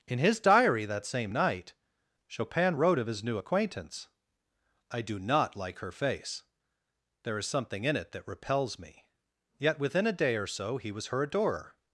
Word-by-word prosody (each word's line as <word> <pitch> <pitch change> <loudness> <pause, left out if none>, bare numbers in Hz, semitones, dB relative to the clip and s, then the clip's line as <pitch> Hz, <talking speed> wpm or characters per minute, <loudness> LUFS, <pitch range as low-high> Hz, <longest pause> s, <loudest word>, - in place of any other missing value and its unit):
In 125 0 -3
his 215 - +5
diary 195 - +7
that 105 -1 -5
same 110 -1 -3
night 90 -4 0 0.5
Chopin 180 0 0
wrote 165 +2 +4
of 115 - -3
his 110 -2 -5
new 115 -2 -2
acquaintance: 180 - -3 0.8
I 120 - -3
do 110 -3 -7
not 95 - +2
like - - -8
her - - -8
face. - - -3 0.8
There - - -4
is - - -3
something - - -3
in - - +2
it - - -5
that - - -12
repels 135 -1 -2
me. 85 -4 -20 0.5
Yet 155 +1 +1
within 175 +8 +1
a 225 - +2
day 165 - +2
or 100 -3 -3
so 105 +7 -4
he 110 -5 -8
was 105 +1 -7
her 130 +3 -1
adorer. 195 +9 -1
125 Hz, 180 wpm, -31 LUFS, 105-175 Hz, 0.8 s, diary